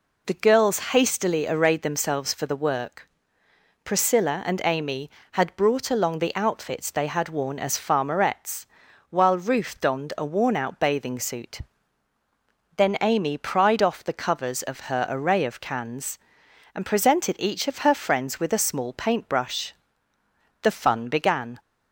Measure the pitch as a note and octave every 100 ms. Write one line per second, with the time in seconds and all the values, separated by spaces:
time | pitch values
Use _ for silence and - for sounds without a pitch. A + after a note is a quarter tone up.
0 | _ _ - F3+ A3 A3 G#3+ - - C4
1 | C4 - F#3 E3 D3 D#3 D#3+ D#3+ D3+ D3
2 | - C#3+ C3+ - C#3+ C#3 D3+ B2+ A#2+ -
3 | - _ _ _ _ _ _ _ - G3+
4 | - A#3+ D#3+ D#3+ - F#3 - E3 D3 C3
5 | D3 - _ - F3 - G#3 C4 - A#3+
6 | E3+ D#3+ E3 - A3 - - - - D3
7 | D3 E3 E3 D#3 C3+ C#3 C#3 - - D3
8 | C#3 E3+ F3+ - - - - _ _ _
9 | _ F3 F#3 F#3 F#3 B3+ - - D3 C3
10 | D3 - D3+ F3 B3 F#3 C3 - D3 C#3+
11 | B2+ B2 - A#2+ - - - _ _ _
12 | _ _ _ _ _ _ _ - G3 G3+
13 | G#3 A3+ D#3 D3 - F#3 G3+ A3 F#3+ -
14 | - - - E3 B2+ B2+ - C3 - B2+
15 | - C3+ D3+ G3 B2+ - - C3 A#2 B2
16 | - - _ _ _ _ _ - F#3 G#3
17 | B3 E4 - - F3 G3 - - D4 C#4+
18 | - C3+ C3+ - E3 A3 - C#3 A#2+ -
19 | - A#3 - C3 B2+ - - _ _ _
20 | _ _ _ _ _ _ A3 - C#3+ A2+
21 | A#2+ D3+ F#3+ D#3 A#2 A#2+ _ _ _